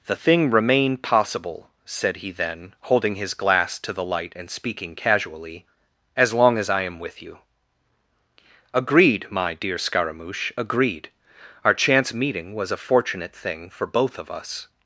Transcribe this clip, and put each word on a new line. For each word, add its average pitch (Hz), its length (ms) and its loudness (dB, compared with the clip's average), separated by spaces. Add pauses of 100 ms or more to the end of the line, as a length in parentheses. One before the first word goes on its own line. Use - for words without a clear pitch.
"The 101 100 -2
thing 165 340 4
remain 131 480 4
possible," 90 720 -2 (160)
said - 320 -2
he 98 140 -10
then, 85 500 -6
holding 110 340 2
his 98 180 -6
glass 92 460 2
to - 140 -8
the 90 100 -4
light, 87 320 -6
and 90 140 -14
speaking 87 460 -10
casually, 82 720 -2 (520)
"as 123 160 4
long 120 240 6
as 101 120 -2
I 98 120 0
am 87 180 -6
with 82 220 -12
you." 82 180 -16 (1300)
"Agreed, 127 560 4
my 90 240 -2
dear 87 240 -4
Scaramouche, 82 800 -4
agreed. 117 520 -2 (540)
Our 104 100 4
chance 135 400 2
meeting 107 420 -6
was 98 160 -4
a 101 60 -2
fortunate 104 580 0
thing 85 340 -8
for - 160 -6
both 120 320 0
of 82 140 -12
us." - 360 -10 (180)